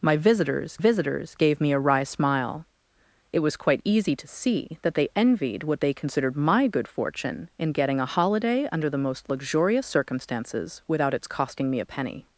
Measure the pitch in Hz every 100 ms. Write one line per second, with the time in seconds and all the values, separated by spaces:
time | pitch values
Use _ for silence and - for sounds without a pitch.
0 | 156 151 185 226 147 139 160 - 214 220
1 | 139 139 165 - 156 147 147 139 139 135
2 | 135 - 143 139 120 156 - _ _ _
3 | _ _ _ 170 151 - - 139 - 214
4 | 190 139 - - 254 196 - - 165 156
5 | 143 - 240 240 131 104 151 151 143 139
6 | 147 - 131 143 151 214 269 131 107 -
7 | 98 - 139 - 170 - 160 143 139 135
8 | 131 - 180 214 233 247 294 160 151 139
9 | 139 131 - 135 135 151 180 240 262 151
10 | 131 127 - 120 110 90 85 - - 156
11 | 139 139 - - 135 - 135 127 87 -
12 | 127 - -